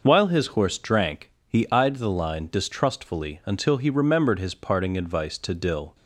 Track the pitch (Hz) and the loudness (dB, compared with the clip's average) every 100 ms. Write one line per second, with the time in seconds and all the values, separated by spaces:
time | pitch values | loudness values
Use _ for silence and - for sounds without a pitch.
0 | 135 175 208 170 127 - 98 - - 110 | 8 6 6 2 0 0 0 -2 0 0
1 | 85 73 - _ _ 113 113 120 135 135 | 0 -4 -16 _ _ 0 2 2 2 0
2 | 113 90 80 78 82 101 - - 139 - | -2 -2 -2 -4 -4 -4 -4 -2 -2 -2
3 | - 85 76 76 - 101 - 139 143 139 | -8 -6 -6 -8 -6 -2 0 0 0 0
4 | 147 160 139 95 92 - - 95 92 92 | 2 2 2 0 -4 -8 -2 0 0 -2
5 | 87 85 78 - - 87 90 78 76 _ | -2 -4 -4 -8 -8 -4 -2 -4 -8 _